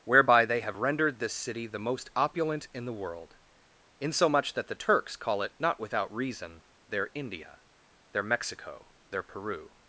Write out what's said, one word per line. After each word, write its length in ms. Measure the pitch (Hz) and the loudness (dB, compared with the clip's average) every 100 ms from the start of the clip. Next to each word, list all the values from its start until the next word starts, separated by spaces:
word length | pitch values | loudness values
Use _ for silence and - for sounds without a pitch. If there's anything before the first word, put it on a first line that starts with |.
whereby 420 | - 131 131 120 | 8 8 10 8
they 160 | 113 117 | 6 0
have 160 | 107 98 | -2 -2
rendered 440 | 127 147 156 120 | -2 2 0 0
this 140 | 117 | -6
city 320 | - - 113 117 | -4 -6 -6 -6
the 140 | 104 | -4
most 300 | 110 127 - 127 | -4 -4 -4 0
opulent 520 | 147 170 156 151 - | 0 0 -2 -2 -8
in 120 | 127 123 | -8 -8
the 80 | |
world: 420 | 110 92 85 82 - _ _ _ _ _ _ | -6 -6 -8 -14 -20 _ _ _ _ _ _
insomuch 540 | 147 151 165 147 - | -4 2 4 4 2
that 140 | - - | -6 -6
the 80 | 107 | -4
Turks 400 | - 202 - - | 2 2 2 -8
call 260 | - 101 | -4 -2
it, 120 | 101 _ | -2 _
not 200 | 160 - | -2 -2
without 340 | 107 113 98 | -4 -2 -2
reason, 480 | 110 131 107 85 82 _ _ _ | -4 -6 -6 -12 -14 _ _ _
their 220 | 104 98 | -4 -2
India, 460 | 147 131 87 - - _ _ _ _ _ | -6 -8 -10 -14 -20 _ _ _ _ _
their 120 | 104 | -4
Mexico, 680 | 104 120 - - - 71 - _ _ | 0 -2 -2 -10 -14 -16 -20 _ _
their 120 | 98 | -6
Peru." 500 | - 101 104 85 78 _ | -6 -10 -8 -8 -10 _